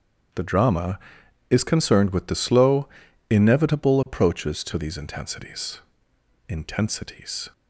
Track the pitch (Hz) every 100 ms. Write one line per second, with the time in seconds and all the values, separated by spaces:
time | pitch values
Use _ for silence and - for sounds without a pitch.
0 | _ _ _ - 90 92 123 85 90 92
1 | - - _ _ _ 127 - 160 - 104
2 | 101 92 - 90 - 120 131 139 139 -
3 | _ _ _ 107 104 135 160 147 139 135
4 | 131 - 92 - 76 78 - 82 78 78
5 | 73 - 67 - - - - - _ _
6 | _ _ _ _ - 80 78 - 107 -
7 | - - - - - _